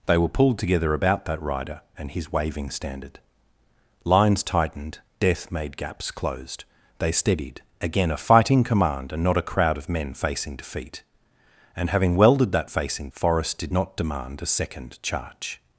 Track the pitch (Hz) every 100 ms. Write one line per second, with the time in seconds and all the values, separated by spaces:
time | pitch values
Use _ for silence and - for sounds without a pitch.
0 | - 85 82 - 135 110 87 87 78 76
1 | 92 98 - 78 76 67 65 76 _ -
2 | 71 90 80 80 78 73 69 - 71 67
3 | 65 - _ _ _ _ _ _ _ _
4 | 87 92 107 98 - 90 80 71 78 -
5 | _ _ 95 85 - 85 76 - 73 -
6 | - - 78 65 65 - - _ _ _
7 | 82 - - 90 67 - _ _ 85 98
8 | 87 76 - 113 110 135 117 104 85 69
9 | 67 78 90 87 - - 82 73 73 85
10 | 73 67 78 71 - 69 - 76 65 -
11 | _ _ _ _ _ _ _ - 85 95
12 | 92 87 107 135 113 85 - - 73 -
13 | 71 - 87 82 80 - 80 90 95 -
14 | 80 71 65 71 - - - 73 64 -
15 | - 69 60 - - - _